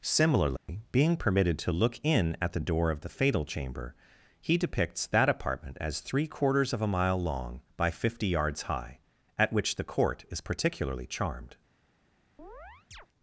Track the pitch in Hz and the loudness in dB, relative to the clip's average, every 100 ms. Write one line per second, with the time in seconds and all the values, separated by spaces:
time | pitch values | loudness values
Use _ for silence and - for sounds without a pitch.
0 | - - 160 123 73 65 - 95 - 123 | 0 2 4 4 2 0 -8 -12 0 2
1 | 156 170 - 95 87 78 - 85 117 - | 4 2 2 4 4 2 0 2 0 0
2 | 151 147 82 78 87 - 76 82 82 78 | 2 2 2 0 -4 -2 0 2 2 0
3 | 85 - 135 98 73 - 67 67 62 - | -6 -2 0 0 -2 -4 -6 -6 -10 -14
4 | - - _ _ - 170 160 - 85 - | -20 -20 _ _ -2 0 0 0 0 -2
5 | - 113 135 143 - 67 69 - 78 76 | 0 2 4 0 -4 -4 -6 -6 -6 -6
6 | - 131 156 - 135 139 131 110 107 92 | -2 -2 -2 0 2 2 0 0 0 2
7 | 92 92 85 67 62 62 _ - 85 - | 2 2 0 -2 -6 -10 _ 0 0 2
8 | 117 113 101 82 76 76 - 71 58 65 | -2 0 0 2 0 -2 -4 -4 -6 -16
9 | _ _ _ - 107 110 - - 90 - | _ _ _ -2 2 2 0 -4 -4 0
10 | 95 62 - - - - 165 - 69 64 | 0 -2 -10 -10 -6 -2 -2 -2 -4 -4
11 | 62 - 92 60 62 - _ _ _ _ | -8 -4 -4 -4 -12 -20 _ _ _ _
12 | _ _ _ - 349 494 762 1047 1077 - | _ _ _ -20 -18 -18 -18 -20 _ -20
13 | - _ | -20 _